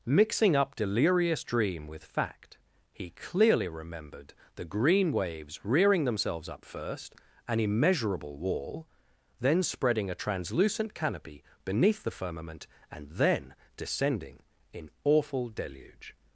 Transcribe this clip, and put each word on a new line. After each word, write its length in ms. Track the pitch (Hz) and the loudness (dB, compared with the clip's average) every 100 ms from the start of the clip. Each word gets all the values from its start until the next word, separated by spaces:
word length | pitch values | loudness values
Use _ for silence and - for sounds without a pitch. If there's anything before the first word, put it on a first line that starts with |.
Mixing 500 | - 151 214 - 214 | 4 4 4 4 4
up 200 | 143 135 | 4 2
delirious 680 | - 104 104 156 180 170 160 | 0 0 4 4 4 2 -2
dream 420 | - 120 104 85 | 0 2 2 -2
with 180 | 76 78 | -8 -10
fact, 540 | - - 117 - - - _ _ _ | -6 -4 -4 -6 -20 -20 _ _ _
he 200 | - 90 | -10 -10
clearly 560 | - - 175 220 147 92 | -10 -6 4 6 6 0
remembered 680 | 80 82 85 76 71 71 - - | -4 -8 -8 -10 -14 -16 -20 -18
the 100 | - | -10
green 460 | 85 101 135 196 185 | -6 0 4 4 4
waves 480 | 110 92 80 76 - | 2 0 -4 -10 -10
rearing 420 | 98 139 202 190 | 0 4 4 4
themselves 440 | 135 107 104 82 80 | 2 0 -2 -4 -6
up 160 | 73 | -10
first, 480 | - 80 78 127 - - _ _ - | -10 -8 -6 -6 -10 -18 _ _ -2
an 120 | 113 | 0
immeasurable 760 | 107 107 156 170 110 87 73 | 2 2 2 2 0 -2 -6
wall, 520 | 73 90 78 71 143 160 _ _ _ _ _ | -4 -2 -2 -4 -8 -12 _ _ _ _ _
then 220 | 123 170 | 0 2
spreading 480 | 180 - 127 113 98 | 0 0 2 2 -2
a 60 | |
translucent 800 | 90 - 95 87 117 208 - 220 | -4 -2 -2 -2 0 2 0 -6
canopy 480 | - 151 87 - 73 _ _ | -4 -4 -4 -10 -16 _ _
beneath 380 | - 101 185 208 | -2 4 4 2
the 60 | 113 | -4
firmament 560 | - 92 82 80 80 - - _ | -4 -6 -4 -8 -10 -16 -20 _
and 200 | 76 71 | -12 -10
then 420 | 85 156 131 65 - - - | 0 2 2 -4 -20 -20 -10
descending 640 | - - 139 113 69 69 _ _ _ | -8 -2 0 -2 -6 -16 _ _ _
in 160 | 87 78 _ | -14 -14 _
awful 460 | 143 151 143 131 120 | 4 4 2 -4 -4
deluge. 640 | 104 78 67 64 - - - _ | -6 -6 -8 -16 -18 -18 -18 _